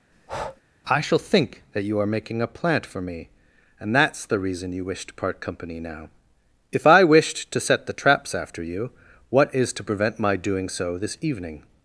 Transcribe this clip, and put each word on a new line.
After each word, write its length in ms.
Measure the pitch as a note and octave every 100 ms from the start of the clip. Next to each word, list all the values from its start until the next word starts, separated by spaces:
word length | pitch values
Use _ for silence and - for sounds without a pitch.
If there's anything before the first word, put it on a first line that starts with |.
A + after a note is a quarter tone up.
| _ _ _ - - - _ _ -
"I 140 | C3+
shall 160 | - D#3
think 460 | - G#3 A#2+ - _
that 120 | G#2+
you 140 | G2+ G#2
are 80 | G#2
making 380 | G#2+ - A#2
'a 40 | A#2
plant' 380 | - E3+ D3 -
for 160 | G2
me, 300 | F2+ E2 D2+ _ _ _ _ _
and 160 | G#2 B2+
that's 280 | D3+ -
the 140 | - G#2+
reason 340 | F#2+ F2+ F#2
you 120 | F2+
wish 200 | F#2 F2+ -
to 80 | -
part 240 | F#2+ -
company 400 | - F2 E2+ E2
now." 300 | E2 D#2+ D#2 _ _ _ _ _ _
"If 140 | C#3 D3+
I 180 | F3+
wished 460 | F3 D#3 D#3 - -
to 100 | B2
set 280 | - B2+ -
the 60 |
'traps' 420 | - C#3 C#3+ - F2+
after 260 | D#2+ -
you, 300 | E2+ F2+ B2 _ - - _
what 240 | B2+ C#3+
is 200 | C3 B2
to 100 | -
prevent 360 | G#2 G2+ G#2+ A2
my 160 | G#2 G2
doing 340 | G2+ F#2+ F#2
so 300 | - F2+ F2+
this 180 | G#2 -
evening?" 420 | D#3+ A2+ F2 D2+ _ _